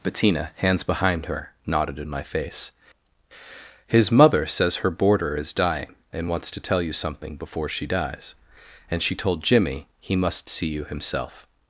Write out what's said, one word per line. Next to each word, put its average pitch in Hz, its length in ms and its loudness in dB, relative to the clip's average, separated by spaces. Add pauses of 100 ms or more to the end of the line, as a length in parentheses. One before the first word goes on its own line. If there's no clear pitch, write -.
Bettina, 90 520 2
hands 95 280 2
behind 87 440 0
her, 76 240 -8 (140)
nodded 78 340 0
in 73 100 -8
my 69 140 -6
face. - 480 -4 (1160)
"His 110 240 4
mother 117 340 6
says 87 320 2
her 95 140 0
boarder 87 440 2
is 73 180 -4
dying 87 420 -2 (180)
and 85 180 -4
wants 85 220 -2
to - 80 -8
tell 92 220 0
you 82 100 -2
something 78 440 -4
before 78 320 -8
she - 180 -6
dies, 78 500 -6 (540)
and 85 120 -2
she - 140 -2
told 87 280 -2
Jimmy 78 440 2 (120)
he - 160 -2
must 90 340 0
see - 200 0
you 76 160 -4
himself. - 640 -4 (240)